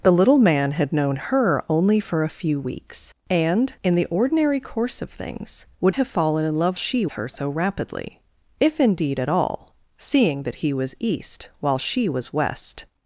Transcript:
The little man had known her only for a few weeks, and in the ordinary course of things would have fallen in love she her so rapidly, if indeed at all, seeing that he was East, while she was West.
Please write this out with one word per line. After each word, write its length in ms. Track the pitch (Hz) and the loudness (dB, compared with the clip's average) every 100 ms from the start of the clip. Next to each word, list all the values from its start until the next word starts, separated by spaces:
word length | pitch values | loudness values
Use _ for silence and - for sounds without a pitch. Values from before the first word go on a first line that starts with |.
The 80 | 196 | 6
little 280 | 175 196 285 | 6 6 6
man 320 | 202 143 139 | 6 4 0
had 200 | 147 143 | 0 0
known 240 | 151 143 | 2 0
her 480 | 139 - 269 214 143 - | -2 -2 0 2 0 0
only 300 | 160 190 214 | 2 2 2
for 240 | - 165 | 0 -2
a 60 | 156 | -2
few 300 | - 165 143 | -4 -4 -2
weeks, 540 | 127 - _ - - - _ | -4 -10 _ -12 -12 -14 _
and 420 | 180 160 190 262 - | 0 2 0 -2 -2
in 100 | 185 | 0
the 140 | 175 - | 0 0
ordinary 520 | 175 262 320 302 277 | 0 0 2 2 0
course 400 | - - 240 - | -4 -6 -4 -4
of 120 | 185 | -8
things 560 | - - - - - - _ | -10 -10 -10 -10 -12 -14 _
would 160 | 185 | 0
have 140 | 226 262 | 0 -2
fallen 380 | - 156 156 156 | 0 0 0 0
in 100 | 156 | 0
love 240 | 170 180 | -2 -2
she 300 | - 247 175 | -4 -2 -2
her 180 | - 113 | -4 -8
so 200 | - 143 | -6 -6
rapidly, 720 | 147 185 - - 50 50 _ _ _ _ _ | -2 -4 -4 -6 -8 -10 _ _ _ _ _
if 220 | 311 302 | 0 4
indeed 400 | 247 180 147 135 | 2 2 0 -2
at 80 | 127 | 0
all, 440 | 175 - - - _ _ _ | 0 -2 -4 -12 _ _ _
seeing 460 | - 277 202 139 | 0 4 4 2
that 140 | 139 - | -6 -4
he 160 | 151 | -2
was 240 | 135 131 - | 0 -4 -4
East, 520 | 226 165 - - - _ | -4 -4 -6 -12 -14 _
while 180 | 147 131 | -2 -2
she 300 | - 254 214 | -2 -2 0
was 240 | 127 120 | -2 -2
West. 520 | 151 139 - - - - _ | -2 -2 -4 -10 -10 -14 _